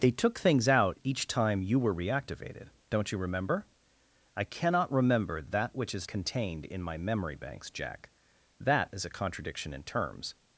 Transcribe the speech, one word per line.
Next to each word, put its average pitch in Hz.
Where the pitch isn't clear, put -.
They 127
took 233
things 135
out 117
each 131
time 107
you 98
were 117
reactivated, 92
don't 107
you 104
remember?" 92
"I 104
cannot 170
remember 113
that -
which 131
is 92
contained 92
in 92
my 82
memory 87
banks, 64
Jack. -
That 127
is 98
a 87
contradiction 80
in 67
terms." 71